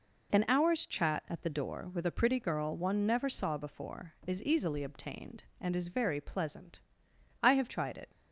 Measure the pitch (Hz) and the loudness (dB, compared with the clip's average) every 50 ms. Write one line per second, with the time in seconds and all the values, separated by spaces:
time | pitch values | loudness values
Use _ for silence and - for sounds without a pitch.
0 | _ _ _ _ _ _ - 202 208 - 254 277 311 339 339 311 - - - - | _ _ _ _ _ _ 4 4 4 4 4 4 4 4 2 2 0 -4 0 0
1 | 175 156 156 - - - 170 - - 170 147 151 127 85 78 69 - 180 180 180 | 2 2 2 -2 -4 -6 -8 -4 -4 -4 -2 -2 -2 -2 -4 -6 -6 -6 -6 -2
2 | 160 175 - - 233 240 262 247 - 185 156 151 151 156 160 165 175 185 202 208 | -2 -2 0 2 2 2 2 0 0 -2 -2 0 -2 -2 -2 -2 -2 0 0 2
3 | 202 208 226 247 277 269 - - - 170 151 147 147 147 - - - - - - | 2 2 2 0 0 -2 -2 0 0 0 -2 -2 -4 -8 -8 -8 -8 -8 -8 -10
4 | - 165 - _ - - 185 190 - 269 311 311 202 165 147 147 143 139 - - | -12 -14 -16 _ -4 -4 -2 -2 0 2 2 2 2 0 0 0 -4 -6 -8 -8
5 | - 143 - - - - - - - - _ - - 180 180 180 175 175 - 254 | -8 -8 -8 -8 -10 -12 -12 -14 -16 -20 _ -4 -2 0 0 0 -2 0 0 0
6 | 247 185 147 147 - - - 190 170 151 - 156 180 - - - - _ _ _ | 0 0 0 -2 -4 -4 -2 -2 -2 -2 -4 -10 -14 -14 -18 -20 -20 _ _ _
7 | _ _ _ _ - _ _ _ - 240 269 269 254 - - - 147 131 - - | _ _ _ _ -20 _ _ _ 6 6 6 6 2 0 -2 -2 -2 -2 -4 -8
8 | - _ _ _ _ _ | -12 _ _ _ _ _